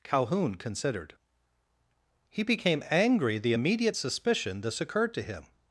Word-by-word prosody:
Calhoun 145 - 0
considered. 100 +3 -5 1.1
He 215 - -3
became 200 -10 +2
angry 190 - +4
the 115 +2 +1
immediate 210 - +2
suspicion 210 - -1
this 115 +4 -4
occurred 215 +8 -1
to - - -3
him. 100 - -10
160 Hz, 125 wpm, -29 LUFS, -, 1.1 s, angry